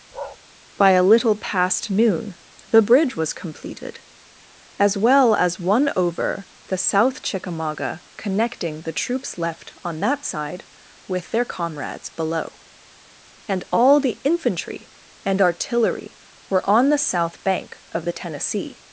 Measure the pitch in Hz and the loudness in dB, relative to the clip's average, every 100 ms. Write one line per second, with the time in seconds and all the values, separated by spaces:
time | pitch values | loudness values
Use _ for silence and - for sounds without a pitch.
0 | _ - - - - - - - 196 185 | _ -12 -12 -14 -20 -20 -20 2 4 6
1 | 185 226 233 208 - 185 185 - - 196 | 6 6 4 -2 -2 -2 0 -2 -2 2
2 | 233 175 202 - - - - 226 208 254 | 2 2 -4 -12 -20 -20 4 4 6 4
3 | 294 - 156 - 165 151 - - - - | 4 -2 -4 -4 -10 -8 -12 -10 -12 -12
4 | - - - - - - - - 202 196 | -20 -20 -20 -20 -20 -20 -20 0 0 2
5 | 226 277 247 214 180 180 175 226 294 - | 4 4 4 4 0 0 0 2 2 0
6 | 175 170 113 131 196 - - 180 - 202 | -2 0 -4 -4 -10 -20 -8 -4 0 2
7 | 254 262 - 185 185 165 156 151 135 165 | 2 0 -8 -6 -6 -4 -4 -4 -6 -6
8 | - - 208 190 226 - 170 156 190 - | -14 -10 -2 0 -2 -2 -6 -4 -6 -6
9 | - 254 - - 165 160 - - 175 160 | -4 -6 -6 -6 -6 -6 -18 -10 -8 -4
10 | 202 277 - 160 147 180 - - - - | -2 -2 -4 -6 -6 -8 -14 -20 -20 -20
11 | - 185 - 220 240 - 170 151 104 - | -6 -6 -2 -2 -2 -4 -6 -4 -8 -8
12 | - - 160 165 - - - - - - | -12 -6 -2 -2 -4 -12 -20 -20 -20 -20
13 | - - - - - 190 - 185 254 294 | -20 -20 -20 -18 -4 -4 0 4 6 6
14 | 254 - 294 339 240 175 - - - - | 2 0 0 0 0 -2 -6 -12 -12 -20
15 | - - 202 190 180 170 - 240 214 - | -20 -8 -2 2 2 2 -2 0 0 -2
16 | - - - - - 190 - 214 277 285 | -10 -18 -20 -20 -2 -2 4 4 4 0
17 | - 180 170 - 196 185 - - - 175 | 0 -2 -2 -2 -2 -2 -6 -20 -8 -4
18 | 170 170 175 147 - 208 - - - | -4 -6 -8 -8 -4 -4 -6 -10 -20